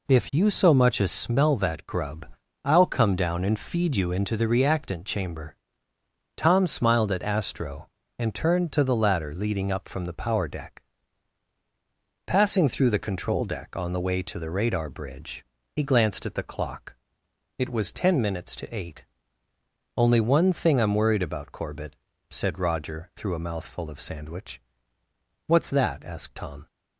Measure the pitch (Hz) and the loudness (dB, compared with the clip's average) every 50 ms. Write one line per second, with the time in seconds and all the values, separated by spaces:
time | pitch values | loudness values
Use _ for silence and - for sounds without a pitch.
0 | _ - 135 123 - - - 147 196 214 - - - 175 147 131 123 123 - - | _ 4 4 4 4 2 0 4 4 4 4 6 6 8 8 8 6 4 4 2
1 | 127 113 - - - - 120 131 147 156 143 104 98 85 80 78 _ - - 90 | 0 2 2 0 0 0 0 2 2 2 2 0 0 -2 -2 -6 _ -4 -4 -4
2 | 76 71 80 80 - - - _ _ _ _ _ - 135 151 175 185 - - - | -4 -4 -8 -10 -12 -14 -16 _ _ _ _ _ -2 4 6 6 6 4 4 2
3 | 120 101 95 90 90 82 85 87 92 101 110 - - - - 170 180 170 135 101 | 4 4 4 2 0 0 0 0 0 0 0 -2 -4 -6 -2 0 0 0 2 0
4 | 92 87 87 95 101 - 117 104 113 110 117 123 131 143 156 147 - - 95 82 | 0 0 0 -2 0 -2 0 -2 0 2 2 2 2 2 0 -2 -2 -6 -8 -6
5 | 90 - - 104 95 87 82 78 73 73 - _ _ _ _ _ _ _ _ _ | -6 -6 -4 -4 -4 -4 -6 -8 -10 -10 -12 _ _ _ _ _ _ _ _ _
6 | _ _ _ _ _ _ _ - - 160 180 190 190 165 - - 123 117 120 117 | _ _ _ _ _ _ _ 0 2 2 4 4 2 0 0 2 2 4 4 4
7 | 110 98 98 92 - 104 104 107 104 - - - 85 71 69 78 - _ _ _ | 2 2 0 -2 -2 -2 -2 -2 -2 -4 -6 -6 -6 -6 -6 -10 -12 _ _ _
8 | _ _ _ - 117 113 - - - 160 175 180 180 156 - 151 139 127 127 113 | _ _ _ -4 -4 -2 -2 0 0 2 2 2 0 0 2 2 2 2 2 2
9 | 110 104 95 85 78 73 76 87 104 107 104 98 95 98 95 98 _ - - 95 | 4 2 2 2 -2 -4 -4 -2 -2 0 0 0 0 0 -2 -2 _ -6 -6 -4
10 | 90 87 82 - - 117 113 104 85 76 - 78 71 - _ - _ _ _ _ | -4 -4 -6 -4 -2 0 0 0 0 -2 -4 -10 -12 -14 _ -20 _ _ _ _
11 | _ _ _ _ _ _ _ _ _ _ _ _ _ _ _ _ _ _ _ _ | _ _ _ _ _ _ _ _ _ _ _ _ _ _ _ _ _ _ _ _
12 | _ _ _ _ _ - - 196 208 196 - 196 160 131 - - 135 123 107 101 | _ _ _ _ _ 0 2 2 4 4 4 4 2 2 2 2 2 2 2 0
13 | - - 98 90 - - 104 - 123 98 - 67 - - - - 90 87 90 92 | -2 -4 -6 -4 -2 -2 -2 -2 -2 -4 -4 -8 -8 -8 -6 -4 -4 -2 -2 -2
14 | 90 92 92 92 90 - - 87 82 80 85 95 110 117 98 85 78 76 76 - | 0 0 -2 -2 -4 -4 -6 -6 -6 -4 -2 -2 0 0 0 -2 -4 -4 -6 -8
15 | 76 67 65 69 76 - - - _ _ _ _ _ _ _ 151 143 139 135 120 | -8 -8 -10 -12 -12 -12 -14 -14 _ _ _ _ _ _ _ -4 0 2 4 4
16 | 110 107 - - - 104 - - 95 - - - 87 73 - - _ - - _ | 4 2 0 -4 -6 -4 -6 -6 -8 -6 -4 -4 -4 -4 -6 -12 _ -20 -20 _
17 | _ _ _ _ _ _ _ _ _ _ _ - 127 - 127 113 101 - - - | _ _ _ _ _ _ _ _ _ _ _ -6 -4 -2 0 -2 -2 -2 -2 0
18 | - 185 185 143 110 104 95 90 - - - - - - 117 107 87 85 - - | 2 2 4 4 2 0 -2 -4 -6 -8 -10 -10 -10 -8 -6 -8 -8 -8 -12 -16
19 | - _ _ _ _ _ _ _ _ _ _ _ _ _ _ _ _ _ _ - | -20 _ _ _ _ _ _ _ _ _ _ _ _ _ _ _ _ _ _ 2
20 | 120 120 120 117 107 113 135 156 180 185 180 - - 170 147 127 113 104 104 104 | 4 4 4 4 4 4 2 4 4 2 0 2 2 2 4 4 2 2 2 2
21 | 107 110 110 98 92 78 82 76 71 - - - 82 76 78 73 76 73 _ _ | 2 2 2 2 0 -2 -4 -8 -8 -10 -8 -8 -6 -6 -6 -8 -10 -10 _ _
22 | _ _ _ _ _ _ - - - 98 87 92 90 85 82 82 78 - 78 80 | _ _ _ _ _ _ -6 -2 -2 -2 0 0 0 0 0 0 -4 -6 -8 -8
23 | 82 - _ - - 101 87 82 82 85 82 82 - - - - 82 78 76 - | -10 -12 _ -6 -4 -4 -2 -2 -4 -4 -4 -6 -8 -8 -8 -8 -8 -8 -6 -6
24 | - - 78 73 76 78 82 92 - - - - _ _ _ _ _ _ _ _ | -6 -6 -6 -8 -8 -8 -10 -10 -10 -12 -16 -18 _ _ _ _ _ _ _ _
25 | _ _ _ _ _ _ _ _ _ - 165 165 - - 139 139 123 87 69 - | _ _ _ _ _ _ _ _ _ 2 2 2 2 2 0 0 0 0 -2 -8
26 | - 101 87 82 - - _ - - 73 73 73 71 _ _ _ _ _ _ | -10 -10 -8 -8 -8 -10 _ -10 -10 -10 -10 -12 -14 _ _ _ _ _ _